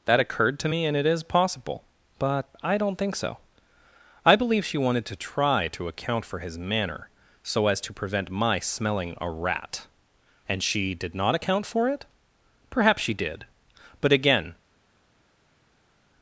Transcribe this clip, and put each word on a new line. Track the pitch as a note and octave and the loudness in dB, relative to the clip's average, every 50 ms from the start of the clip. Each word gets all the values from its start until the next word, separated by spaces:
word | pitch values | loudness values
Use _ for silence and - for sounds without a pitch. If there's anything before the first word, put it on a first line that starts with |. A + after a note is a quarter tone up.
| _ | _
"That | - A#2 B2+ | 4 4 4
occurred | B2+ - - - A2 A#2 C#3 - | 4 0 2 2 2 2 2 0
to | - | -2
me, | D#3 D#3+ E3+ E3 | -2 0 0 0
and | D3+ D3 | 0 0
it | C#3+ C#3+ | 2 2
is | D#3 E3 E3 D#3 | 2 0 0 -4
possible. | - - F3+ F#3 F#3 - C3+ - - C2+ - - _ _ _ _ _ _ _ | 2 2 2 4 2 -2 -8 -8 -8 -8 -8 -10 _ _ _ _ _ _ _
But | C#3 C#3 C#3 C#3 - _ - - - | -2 0 0 -2 -4 _ -14 -8 -2
I | D#3+ G3 | -2 0
don't | G#3 G#3 G3+ F#3+ | 0 0 -2 -2
think | - G3 G3+ F3+ | -2 -2 -2 -2
so. | - - - - - - _ _ _ _ _ _ _ _ _ _ - - - - - _ | -4 -4 -6 -6 -8 -18 _ _ _ _ _ _ _ _ _ _ -20 -20 -20 -20 2 _
I | E3 F#3+ | 6 6
believe | G#3 B3 A#3 A3+ G#3+ F3+ | 6 6 2 2 0 0
she | - - | -2 -2
wanted | D3 C#3 B2 A#2+ A#2+ A2+ | 0 2 2 2 0 -2
to | - G#2+ | -4 -10
try | - - - - - C#3+ C#3+ C3+ G#2+ F2 D#2 | -10 -10 -8 -2 0 2 2 2 2 0 -2
to | - - F2+ | -4 -4 -6
account | E2+ - - - - A#2+ A2+ G#2+ | -6 -6 -6 -4 -4 -4 -4 -4
for | - - F2 | -6 -8 -8
his | F2 F2 E2 E2+ | -8 -8 -8 -8
manner, | F2+ F#2+ G#2+ A2 G#2 F2 D#2 - - - _ _ _ _ _ _ _ | -4 -2 -2 -2 -2 -4 -6 -10 -14 -20 _ _ _ _ _ _ _
so | - - A2+ G#2 | -2 0 2 4
as | G#2 G2 - | 4 2 2
to | - - G2+ | -2 -10 -8
prevent | - G#2 F#2+ G#2 G2+ F#2 F2 | -8 -6 -2 -2 -2 -2 -2
my | F#2+ G2 A2+ A#2 G#2 F2 | -2 0 2 2 2 0
smelling | - - - - A2 G#2+ G#2 G2 F2 E2+ - - | -2 -4 -4 -2 -2 0 0 0 -2 -4 -6 -6
a | - F2 | -6 -6
rat." | D#2+ D#2+ E2+ F2+ E2 - - - - - - _ _ _ _ _ _ _ _ _ _ _ _ | -4 -2 -2 -2 -2 -2 -6 -10 -12 -12 -12 _ _ _ _ _ _ _ _ _ _ _ _
"And | - G2 F#2+ - | -4 -4 -2 -2
she | - - G#2+ G2 F#2+ F#2 | -2 -2 -2 -2 -2 -4
did | E2 F#2+ F2 F2 | -4 -8 -8 -4
not | F#2+ G2 G#2+ C#3 | 0 0 2 0
account | E3 - - F#3+ G3+ G3+ | 0 0 0 -2 -2 -2
for | - - A3+ A#3 B3+ | -2 -2 -2 0 0
it?" | C#4+ C#4+ - _ _ _ _ _ _ _ _ _ _ _ _ _ | -2 -6 -10 _ _ _ _ _ _ _ _ _ _ _ _ _
"Perhaps | - C4 G#3 A3 G3+ - - | -2 2 4 4 4 2 -2
she | - G#2+ | -4 -2
did, | F#2+ F#2+ D2+ D#2+ - - _ _ _ _ _ _ - - - - _ | -2 -2 -4 -4 -8 -14 _ _ _ _ _ _ -20 -20 -20 -8 _
but | - C#3+ C#3+ | 4 4 4
again | C3+ C3 C#3+ C3+ G#2 D#2 D#2+ E2 _ _ _ _ _ _ _ _ _ _ _ _ _ _ _ _ _ _ _ _ _ _ _ _ _ _ _ _ _ _ _ _ _ | 6 6 4 4 4 0 -4 -14 _ _ _ _ _ _ _ _ _ _ _ _ _ _ _ _ _ _ _ _ _ _ _ _ _ _ _ _ _ _ _ _ _